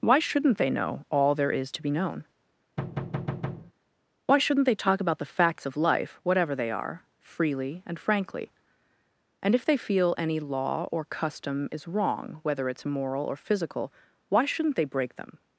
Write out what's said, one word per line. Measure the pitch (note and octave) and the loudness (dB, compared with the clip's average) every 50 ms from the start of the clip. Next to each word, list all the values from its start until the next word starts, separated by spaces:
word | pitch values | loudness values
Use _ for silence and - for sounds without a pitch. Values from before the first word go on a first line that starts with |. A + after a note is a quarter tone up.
Why | - G3+ B3 | 6 6 4
shouldn't | D#4 D#4 - - D4 C#4 C#4 A3 | 4 4 2 0 2 4 4 4
they | - C3+ C3+ | 4 2 2
know | C3+ B2 G2 D#2 - C#3 - _ | 2 0 0 -2 -4 -6 -6 _
all | D#3 C#3+ C#3 C#3+ D3 | 2 4 4 4 4
there | D3+ C#3+ C#3+ | 2 2 2
is | - C3+ C3+ - | 0 -2 -2 -4
to | - - | -8 -6
be | - C#3+ | -4 -2
known? | C#3+ D#3+ F#3+ D#3 E2 - D#3+ _ _ _ _ _ _ _ _ _ _ - - - - - - - - - - - - - - - - - - - _ _ _ _ _ _ _ _ _ _ _ | 0 0 -2 -2 -4 -6 -10 _ _ _ _ _ _ _ _ _ _ -8 -8 -6 -6 -8 -6 -6 -6 -6 -4 -6 -6 -6 -6 -8 -8 -10 -14 -20 _ _ _ _ _ _ _ _ _ _ _
Why | - F3 | 2 4
shouldn't | F#3 C4+ - C#4+ C4+ C4+ | 4 4 2 2 2 2
they | B3+ A3 | 2 0
talk | - - G3 F#3+ F#3+ | 2 2 0 0 2
about | F#3 F3 D#3+ | 2 -2 0
the | - D3 - | -2 -4 -6
facts | - - F3 E3+ D#3 - - | 2 2 2 2 2 -2 -8
of | C#3 - | -6 -2
life, | C#3+ D#3+ E3 C3 - - - - - | 0 2 2 2 2 0 -4 -8 -6
whatever | _ F3 F#3 F#3 F3 D3 C#3+ | _ 2 2 2 2 0 0
they | C3 A#2+ A2+ | -2 -2 -2
are, | A2 F#2+ - - F3 F3+ _ _ _ _ | -2 -4 -4 -6 -10 -10 _ _ _ _
freely | _ - - - E3 D3+ C#3 C3 C3 C3+ D#3 F3+ - | _ -20 -2 0 0 0 2 0 -2 -4 -6 -8 -8
and | - E3+ - | -8 -10 -4
frankly? | - - G#3 G3+ F#3+ - - - - - _ _ _ _ _ _ _ _ _ _ _ _ _ _ _ _ _ _ | 0 0 2 2 0 -4 -8 -10 -10 -10 _ _ _ _ _ _ _ _ _ _ _ _ _ _ _ _ _ _
And | - G3+ G#3+ | 2 2 2
if | B3 - | 4 4
they | - D4+ | 2 2
feel | B3 - - G3+ F#3+ F3+ F3 - - | 2 2 0 2 4 4 4 2 0
any | E3 D#3+ D#3+ D#3 | 0 0 0 -2
law | D3+ C#3+ C#3 C3 C3 C3+ C3+ D3+ E3 - | -2 -2 -2 0 0 0 0 -2 -2 -2
or | - E3 D3+ | -4 -4 -4
custom | _ - - - D3+ - - - C#3+ C#3 C#3 C#3+ - | _ -6 -4 -4 -4 -4 -6 -6 -4 -2 -2 -4 -4
is | - D3+ - | -6 -8 -8
wrong, | E3 F3 G#3 G3+ C#3+ A2 - - - - D#3 | -4 -2 0 0 0 0 -2 -6 -10 -12 -6
whether | _ D3+ D3 C3+ C3 B2+ | _ -2 -2 0 -2 -4
it's | B2+ - - | -4 -4 -4
moral | D3 C#3+ C#3 C3+ C3 C3+ C#3 D3 | -4 -2 -2 -2 -2 -2 -4 -4
or | C3 C3+ | -4 -6
physical, | - _ - G#3+ G3 F3 - - B2+ - - _ - _ _ _ _ _ _ | -8 _ -2 0 0 0 -4 -4 -6 -6 -6 _ -20 _ _ _ _ _ _
why | F#3+ A3 C#4 | 2 4 4
shouldn't | C#4 - - D#4 D#4 C4+ | 2 -2 0 0 0 2
they | - D3+ | 0 -2
break | C3+ - C3+ B2+ - - | 0 0 -2 -2 -2 -6
them | - - - - - _ _ _ | -14 -16 -16 -18 -20 _ _ _